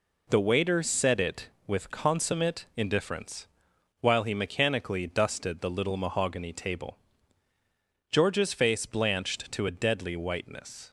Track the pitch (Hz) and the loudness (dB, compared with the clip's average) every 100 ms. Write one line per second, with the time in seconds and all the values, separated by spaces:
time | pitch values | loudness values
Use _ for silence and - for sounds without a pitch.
0 | _ _ _ 110 101 123 170 170 160 - | _ _ _ 2 4 4 4 0 0 2
1 | 135 117 87 - - _ - 98 - - | 2 4 0 -4 -18 _ -2 -2 -2 -2
2 | 151 165 - 165 165 165 - - 104 101 | 0 0 -2 0 0 -2 -10 -4 0 0
3 | - 80 - - - _ _ _ _ _ | -2 -10 -8 -14 -16 _ _ _ _ _
4 | 120 117 110 101 98 - 143 131 - 95 | 4 4 2 -2 -2 2 2 2 -2 -4
5 | 87 - 107 - 92 80 90 90 98 95 | -2 2 2 0 -6 -4 -4 -2 -2 -2
6 | 92 101 92 87 85 82 98 87 76 - | -2 0 -2 -2 -10 -8 -6 -6 -8 -14
7 | _ _ _ _ _ _ _ _ _ _ | _ _ _ _ _ _ _ _ _ _
8 | _ 151 180 196 196 - 117 113 - 110 | _ 4 4 2 -2 2 2 2 -2 0
9 | 110 95 92 - - - 98 90 113 107 | 2 2 -2 -6 -6 -2 -2 0 0 0
10 | 90 85 87 87 - - - - - | -2 -4 -4 -4 -6 -14 -14 -18 -18